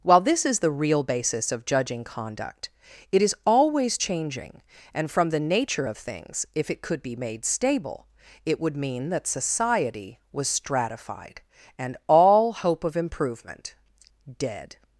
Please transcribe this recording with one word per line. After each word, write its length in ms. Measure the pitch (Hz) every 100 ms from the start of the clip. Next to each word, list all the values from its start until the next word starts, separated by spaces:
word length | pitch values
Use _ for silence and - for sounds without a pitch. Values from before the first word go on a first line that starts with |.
While 180 | 175 180
this 240 | 202 330
is 140 | 294 240
the 120 | 165
real 320 | 143 151 151
basis 480 | 135 123 120 117 -
of 140 | 120
judging 380 | - 135 131 120
conduct, 680 | 117 - 110 107 - - - _ - - -
it 100 | 190
is 160 | 202 - -
always 520 | 233 302 294 247
changing, 640 | - - 170 156 131 78 - _ - -
and 160 | - 156
from 220 | - 165
the 80 | 156
nature 480 | 151 202 277 - 131
of 100 | 110
things, 500 | - 92 - - -
if 160 | 156 147
it 120 | -
could 200 | - 156
be 140 | 127 117
made 300 | 120 110 -
stable, 600 | - 254 285 139 - _ _ - -
it 160 | - 156
would 160 | 160 143
mean 340 | 139 123 143
that 180 | 170 -
society 920 | 139 - - 233 233 127 107 95 - _
was 160 | 139 135
stratified 920 | - - 135 113 113 - 98 - - _ _ - -
and 180 | 127 131 -
all 440 | 156 185 208 233
hope 320 | 214 180 160
of 120 | 165 165
improvement 800 | 170 - 139 113 92 - - _ _ _ - _ - 123
dead. 380 | 127 101 69 - _